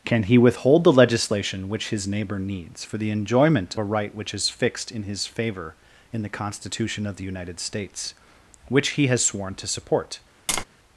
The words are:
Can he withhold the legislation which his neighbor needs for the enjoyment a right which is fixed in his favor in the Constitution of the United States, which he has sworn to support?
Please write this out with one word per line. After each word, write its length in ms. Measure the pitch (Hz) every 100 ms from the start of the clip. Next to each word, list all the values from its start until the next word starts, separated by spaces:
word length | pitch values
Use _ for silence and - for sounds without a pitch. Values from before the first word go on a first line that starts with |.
Can 200 | - 120
he 140 | 95 120
withhold 440 | 120 - 127 160
the 80 | 175
legislation 760 | 131 120 117 - 104 98 95 95
which 200 | 104 -
his 180 | 110 98
neighbor 320 | 104 98 101
needs 440 | 95 95 82 -
for 140 | - 107
the 140 | 107
enjoyment 640 | 107 101 123 156 143 90 -
a 40 |
right 300 | 101 107 104
which 220 | 107 104 101
is 120 | -
fixed 440 | - 120 - -
in 120 | 117
his 220 | 101 101 -
favor 500 | - 113 92 80 - _ _ _
in 80 | 113
the 80 | 104
Constitution 800 | - 104 - 101 - 113 - 104
of 80 | 95
the 80 |
United 360 | 95 92 90 82
States, 540 | - 107 95 - - - _ _ _ _ -
which 220 | 135 -
he 180 | - 135
has 180 | 123 -
sworn 300 | 104 95 98
to 120 | 101
support? 520 | - - 143 - - _ _ - - - _ _